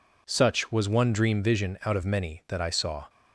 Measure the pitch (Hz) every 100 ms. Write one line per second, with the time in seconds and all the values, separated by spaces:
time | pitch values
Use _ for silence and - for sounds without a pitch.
0 | _ _ - - 120 - - 113 101 113
1 | 123 104 113 107 104 110 95 98 107 101
2 | 92 101 85 82 - 92 85 - 85 73
3 | - _ _